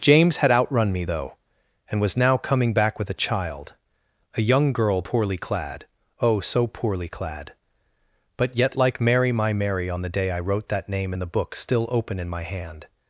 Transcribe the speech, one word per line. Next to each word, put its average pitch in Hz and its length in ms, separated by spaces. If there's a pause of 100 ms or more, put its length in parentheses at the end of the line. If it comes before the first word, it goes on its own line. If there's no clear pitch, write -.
James 160 360
had 135 140
outrun 120 400
me 90 140
though, 80 320 (560)
and 104 80
was 101 160
now 127 220
coming 123 340
back 107 260
with 101 120
a 95 100
child 82 540 (640)
a 113 40
young 131 300
girl 104 300
poorly 98 400
clad; 73 480 (340)
oh! 117 180
so 120 280
poorly 95 420
clad; 76 440 (840)
but 127 180
yet 120 220
like 131 240
Mary 123 320
my 110 220
Mary 98 340
on 90 140
the 90 60
day 95 220
I 87 80
wrote 98 300
that 98 180
name 95 280
in 92 60
the 90 60
book 90 300
still 117 340
open 110 300
in 87 80
my 85 160
hand. 82 440 (220)